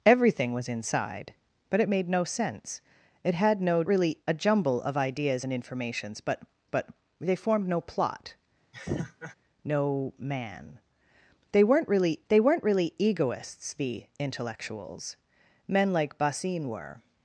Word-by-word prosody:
Everything 220 - +7
was 125 0 -4
inside 115 -3 -3 0.4
but 195 - +3
it 225 -3 +4
made 190 -3 +1
no 180 0 +2
sense. 230 +7 -4 0.4
It 185 - +2
had 215 +4 +3
no 170 -2 +3
really. 180 -6 +3
A - - +4
jumble 165 - +2
of 140 +2 -3
ideas 135 -1 0
and 130 0 -5
informations 120 -4 -5
but - - -3 0.3
but - - -2 0.3
they 185 +4 +1
formed 215 -1 +1
no 170 -1 +1
plot, - - -4 1.3
no 140 -2 -1
man. 125 -7 -8 0.7
They 205 0 +8
weren't 275 +6 +4
really 180 -6 +3
they 215 0 +8
weren't 290 +6 +4
really 190 -6 +2
egoists 200 -3 -1
the 125 -7 -5
intellectuals. 125 -6 -7 0.5
Men 195 -1 +3
like 155 -5 0
Basine 150 +3 -1
were. 110 -4 -9
165 Hz, 135 wpm, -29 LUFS, 130-195 Hz, 1.3 s, They